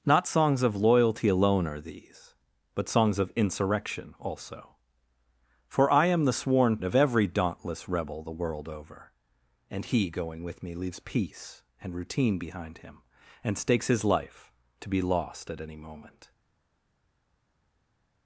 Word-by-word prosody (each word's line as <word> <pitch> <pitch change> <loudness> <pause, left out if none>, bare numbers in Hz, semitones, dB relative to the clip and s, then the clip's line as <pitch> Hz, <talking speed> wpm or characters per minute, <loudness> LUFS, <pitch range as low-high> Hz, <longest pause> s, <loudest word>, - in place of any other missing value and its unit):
(Not 150 +5 +5
songs 150 -5 +3
of 120 -4 +2
loyalty 115 +2 +4
alone 95 -2 +3
are 75 -1 -7
these, 80 +2 -17 0.4
But - - -4
songs 110 -4 +3
of 95 -2 0
insurrection 100 -1 -1
also, - - -10 0.9
For 135 +1 +3
I 145 +4 +6
am 175 -4 +2
the 130 - +3
sworn 125 -3 +3
of 90 +6 -2
every 120 -7 +5
dauntless 85 -1 -3
rebel 80 -3 -4
the 80 - -9
world 80 -2 -6
over, 75 -1 -14 0.6
And - - -7
he 105 -7 +1
going 80 0 -7
with 85 +1 -10
me 85 -1 -8
leaves 90 0 -7
peace - - -6 0.2
and 90 - -9
routine 95 +3 -1
behind 85 -1 -11
him, - - -20 0.4
And 100 - -2
stakes 120 +2 +1
his 120 -5 +2
life 105 - -1 0.3
to - - -13
be 95 -1 0
lost 90 -3 -3
at - - -11
any 80 0 -11
moment.) 75 -1 -18
95 Hz, 150 wpm, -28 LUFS, 85-120 Hz, 0.9 s, I